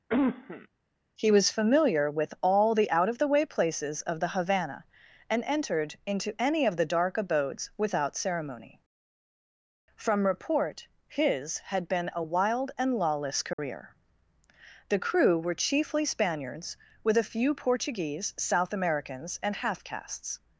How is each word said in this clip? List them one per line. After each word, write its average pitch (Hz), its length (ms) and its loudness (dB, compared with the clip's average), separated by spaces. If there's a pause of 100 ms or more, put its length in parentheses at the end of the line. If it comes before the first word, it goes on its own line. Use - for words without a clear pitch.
(1200)
He 220 120 4
was 202 180 6
familiar 214 640 4
with 151 200 0 (100)
all 208 340 4
the 214 160 2
out 175 180 4
of 240 80 -4
the 302 80 2
way 285 180 4
places 156 600 -2
of 160 160 -4
the 170 80 0
Havana, 175 580 -2 (420)
and 233 180 0
entered 175 600 -2
into 202 340 -4
any 294 240 0
of 185 140 0
the 170 80 2
dark 175 320 0
abodes 151 580 -2
without 175 400 -2
ceremony. 147 640 -6 (1160)
From 202 320 2
report 190 600 -2 (200)
his 160 500 0
had 190 300 -4
been 175 260 -2
a 170 80 -4
wild 202 560 0
and 254 220 0
lawless 147 440 -2
career. 135 540 -8 (960)
The 202 80 2
crew 202 400 4
were 165 160 -2
chiefly 302 500 0
Spaniards, 160 720 -4 (260)
with 214 140 2
a 220 160 2
few 254 220 0
Portuguese, 202 840 -2
South 180 380 0
Americans, 156 680 -4
and 202 140 -2
half 214 280 -4
castes. - 560 -10 (200)